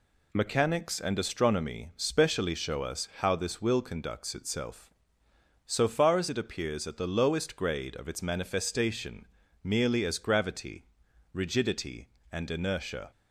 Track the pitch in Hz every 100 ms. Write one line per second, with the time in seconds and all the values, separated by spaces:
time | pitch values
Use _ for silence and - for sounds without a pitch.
0 | _ _ _ 104 104 135 151 170 170 -
1 | 85 98 92 - 120 98 76 57 69 -
2 | - - 160 - 90 80 - 73 65 64
3 | - - 95 90 87 - 113 127 123 85
4 | 71 58 - - - 78 60 - - _
5 | _ _ _ _ _ _ - - 117 113
6 | 151 175 160 120 107 - 80 76 80 -
7 | 90 101 131 160 - - 90 73 65 -
8 | 69 80 87 87 90 95 - 123 113 110
9 | 67 57 - _ _ _ 90 110 123 120
10 | 90 80 - 107 92 - 65 57 _ _
11 | _ _ _ - 90 127 113 87 76 60
12 | - _ _ 85 80 82 95 92 - 62
13 | 50 _ _